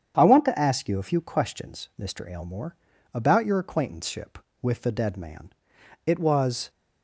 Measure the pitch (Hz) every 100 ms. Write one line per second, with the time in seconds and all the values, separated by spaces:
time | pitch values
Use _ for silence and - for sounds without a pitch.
0 | _ - 160 277 294 - 147 127 - 98
1 | 92 170 - 160 117 - - - - -
2 | 98 - - 87 90 92 156 _ _ _
3 | _ 123 113 185 107 202 - - 131 85
4 | - - - - _ _ 123 120 123 107
5 | 110 92 80 80 82 _ _ _ - -
6 | - 170 160 143 131 120 - _ _ _